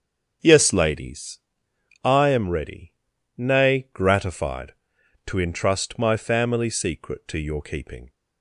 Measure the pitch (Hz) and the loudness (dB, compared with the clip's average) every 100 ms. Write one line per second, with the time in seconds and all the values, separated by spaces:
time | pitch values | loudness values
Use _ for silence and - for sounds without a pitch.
0 | _ _ _ _ 165 151 - 92 80 71 | _ _ _ _ 6 8 6 2 2 0
1 | 64 - - - _ _ _ _ _ _ | -10 -14 -16 -18 _ _ _ _ _ _
2 | 127 139 143 131 95 82 71 - - _ | 2 2 4 2 0 -4 -6 -14 -20 _
3 | _ _ _ - 123 135 135 135 131 - | _ _ _ -8 0 2 2 2 -4 0
4 | 95 98 95 - 71 65 - _ _ _ | 2 2 0 -6 -6 -6 -12 _ _ _
5 | _ _ - 95 85 85 101 95 - - | _ _ -6 -2 -2 -2 -2 -2 -4 -2
6 | 117 110 - 117 120 120 117 - 95 76 | -2 -2 -2 -2 0 -2 -2 -4 -6 -6
7 | - - - 78 76 76 - 73 - 71 | -10 -12 -8 -8 -6 -6 -6 -10 -10 -16
8 | 60 _ _ _ | -16 _ _ _